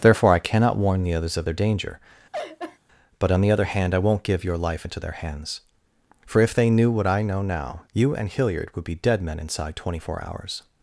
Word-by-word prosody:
Therefore, 110 -5 +8
I 85 - +5
cannot 115 +6 +3
warn 95 -2 +2
the 85 -1 -1
others 80 0 -2
of 85 - -3
their 80 - -2
danger, 105 +2 -1 1.2
but 95 - +2
on 90 - +4
the 100 +1 +4
other 105 -1 +4
hand 95 -2 -1
I - - +4
won't 105 +2 +2
give 95 -3 -1
your 90 -2 -2
life 85 -1 -4
into - - -9
their - - -7
hands. 75 -2 -8 0.7
For 110 - +4
if 115 - +4
they 120 -1 +4
knew 115 +1 +5
what 105 -4 0
I 95 +3 +2
know 100 -2 -2
now, 85 -10 -5
you 130 +7 +3
and 105 -3 -4
Hilliard 85 - -2
would 85 - -8
be 85 -1 -7
dead 110 +1 +1
men 80 -1 -6
inside 80 0 -6
twenty 85 -3 -6
four - - -7
hours." - - -9
95 Hz, 225 wpm, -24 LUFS, 85-105 Hz, 1.2 s, Therefore